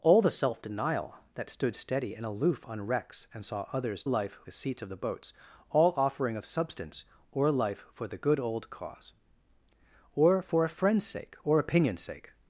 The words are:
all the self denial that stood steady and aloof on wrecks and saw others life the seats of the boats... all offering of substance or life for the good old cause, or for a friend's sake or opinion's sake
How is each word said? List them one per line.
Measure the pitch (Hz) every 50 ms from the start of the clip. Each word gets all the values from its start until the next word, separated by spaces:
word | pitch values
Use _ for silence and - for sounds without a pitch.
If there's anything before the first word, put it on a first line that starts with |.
| -
all | 160 180 226
the | 202 160
self | - - 143 127 113 - -
denial | 107 107 101 117 156 156 107 73 - - - _ _ _
that | - 110 -
stood | - _ - 123 110
steady | - - - 131 135 131 101 101
and | 107 113
aloof | 110 104 104 135 180 147 - -
on | - 113 107 101
wrecks | 104 127 117 - - - - - _ -
and | 113 101
saw | - 110 101 98 -
others | - 135 127 117 101 95 -
life | 139 127 110 101 98 - - -
the | -
seats | - - - 139 127 -
of | 110 95
the | 95
boats... | 95 - 113 95 - - - - - - - - - - _
all | - 151 165 180 170
offering | 143 135 135 - - 135 117 113
of | 107 -
substance | - - 160 165 156 - - 87 78 - - - _ - _ _ _
or | - 135 139 151
life | 147 127 113 104 101 - - -
for | _ - 117
the | 98 101
good | 92 - 143 151 139
old | 123 117 113 113 - _
cause, | - - 90 82 - - - - _ _ _ _ _ _ _ _ _ _ _ _ _ _ _ _ _ - _ _ _
or | 143 151 170 190 185
for | 180 - - 160 160
a | 160
friend's | - - 185 196 226 208 -
sake | - - - - _ - - -
or | 147 151 156
opinion's | 135 - - 175 165 120 92 -
sake | - - 78 73 - - _ _ _